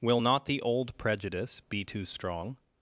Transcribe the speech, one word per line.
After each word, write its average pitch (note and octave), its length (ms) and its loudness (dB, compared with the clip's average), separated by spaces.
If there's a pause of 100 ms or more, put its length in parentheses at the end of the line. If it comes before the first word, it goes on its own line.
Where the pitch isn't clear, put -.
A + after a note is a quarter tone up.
Will A#2 200 4
not B2+ 260 4
the C#3 160 0
old A#2+ 340 0
prejudice G2+ 640 -2
be G#2 240 -4
too G2 240 -4
strong?" F2+ 520 -6 (240)